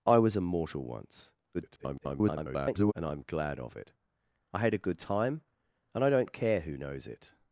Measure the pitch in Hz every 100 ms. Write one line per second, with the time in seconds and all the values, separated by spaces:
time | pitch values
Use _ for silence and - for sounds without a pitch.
0 | - 117 113 101 90 87 80 73 64 57
1 | - - - _ _ 87 - - 67 67
2 | 69 69 104 78 76 69 69 - 104 90
3 | 80 71 - 80 76 67 60 53 - _
4 | _ _ _ _ _ 101 113 104 95 85
5 | - 104 123 151 _ _ _ _ _ 117
6 | 139 135 120 - 113 104 80 69 69 69
7 | 62 57 - _ _